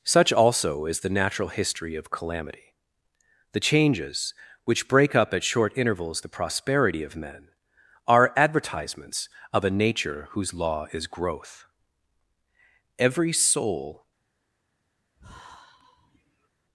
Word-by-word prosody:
Such 170 0 +6
also 115 -10 +3
is 80 0 -3
the 95 - -3
natural 95 +1 -1
history 80 -1 -4
of 80 - -11
calamity. 85 -2 -9 0.8
The - - -1
changes 150 -3 +2 0.3
which 115 - 0
break 140 +2 +5
up 110 - +3
at 90 -2 -1
short 110 -2 +1
intervals 90 -10 -2
the - - -15
prosperity 135 - -1
of 75 +1 -13
men 75 -3 -14 0.6
are 120 +2 +7
advertisements 150 +1 -1 0.2
of - - +1
a 95 - +1
nature 95 -8 -1
whose 95 -3 -5
law 80 -3 -4
is 80 0 -6
growth. - - -8 1.3
Every 165 +7 +2
soul 160 - +2
100 Hz, 110 wpm, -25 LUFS, 80-130 Hz, 1.3 s, are